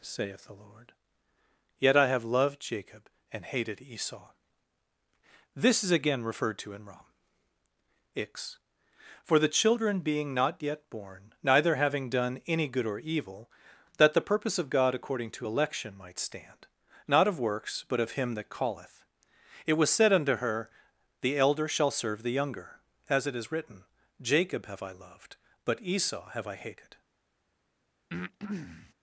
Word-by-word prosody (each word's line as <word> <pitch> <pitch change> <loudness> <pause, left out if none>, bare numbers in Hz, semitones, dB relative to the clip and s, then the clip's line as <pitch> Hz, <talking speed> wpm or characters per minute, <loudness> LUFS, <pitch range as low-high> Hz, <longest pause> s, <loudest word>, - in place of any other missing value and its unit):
saith 100 -1 -7
the - - -17
Lord: 105 +4 -23 0.8
yet 135 +1 +5
I 140 -1 +8
have 130 -2 0
loved 135 +5 +1
Jacob 100 -9 -9 0.2
and - - -9
hated 115 -5 -4
Esau." 125 -5 -8 1.3
This 240 -1 +5
is 185 - 0
again 145 -6 +2
referred 110 -1 -3
to 105 - -9
in 100 +1 -15
Rom. 100 -2 -20 1.1
ix.: - - -7 0.6
"For 155 - +5
the 155 0 +4
children 220 +4 +3
being 150 -4 -2
not 130 +1 +1
yet 150 0 -5
born, 100 -1 -14
neither 145 +5 +6
having 145 -2 0
done 125 0 -1
any 165 -2 +1
good 130 -2 -2
or 105 -2 -4
evil, 120 -9 -6 0.5
that 155 0 +8
the - - +2
purpose 205 -2 0
of 170 -6 -3
God 130 -2 +3
according 120 -3 -5
to - - -8
election 110 -4 -2
might 90 -2 -13
stand, - - -8 0.4
not 155 +7 +6
of 200 -7 -1
works, 110 -3 -3
but 125 - -1
of 115 -1 -1
him 125 -4 -3
that 105 -1 -9
calleth; - - -6 0.6
it 155 - +3
was 155 -1 +4
said 220 -3 +7
unto 145 -9 +4
her, 115 -2 -3 0.5
The 135 +3 0
elder 145 +3 +3
shall 145 -2 +2
serve 110 -1 -3
the 120 - -1
younger, 135 0 -4 0.3
as 135 +1 +2
it 140 - -3
is 120 +2 -7
written, 140 - -7 0.4
Jacob 155 +9 +1
have 100 -2 -11
I 95 - -8
loved, 90 -2 -20 0.3
but - - -1
Esau 185 +1 -1
have - - -7
I - - -7
hated." - - -14
130 Hz, 155 wpm, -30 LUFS, 110-150 Hz, 1.3 s, I